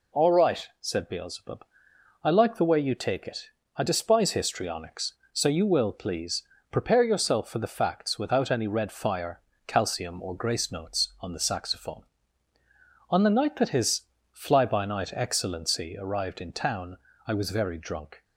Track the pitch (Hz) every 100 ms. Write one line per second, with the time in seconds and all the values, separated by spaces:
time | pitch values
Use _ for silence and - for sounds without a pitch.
0 | _ 143 170 175 151 92 - _ - 104
1 | 87 90 87 - - - - _ _ _
2 | _ _ 151 185 233 233 170 156 139 120
3 | - 92 - - - _ _ - 143 160
4 | - 226 190 - - - 90 80 78 -
5 | - _ _ - 147 156 208 165 107 -
6 | 104 85 85 - _ _ _ - - 233
7 | 240 202 - 117 - 117 110 - 101 -
8 | - - 104 127 135 123 107 110 104 -
9 | 107 92 85 87 _ _ - 113 107 -
10 | 87 90 92 90 113 120 - 82 82 -
11 | - _ 92 85 - 90 - - - 80
12 | _ _ _ _ _ _ _ _ _ _
13 | _ 180 208 214 294 - 247 131 107 -
14 | _ _ _ - - 143 123 104 98 101
15 | 92 - 123 - 101 85 82 - 82 95
16 | 95 101 95 - 87 - 151 104 87 90
17 | _ _ - 104 98 101 98 82 - 82
18 | 76 - _